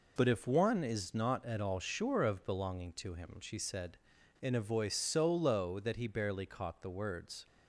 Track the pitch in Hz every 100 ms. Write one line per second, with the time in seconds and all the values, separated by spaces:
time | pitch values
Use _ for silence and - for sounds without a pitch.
0 | _ - 123 113 - 143 208 220 131 110
1 | 92 110 113 123 123 110 101 95 - -
2 | 240 262 123 98 - 95 95 92 87 -
3 | 98 85 82 - - 104 - 98 87 -
4 | _ - - _ 131 123 104 113 107 -
5 | - 160 165 175 156 107 87 95 107 110
6 | 120 110 104 95 95 - 90 - 95 90
7 | 104 85 87 - - -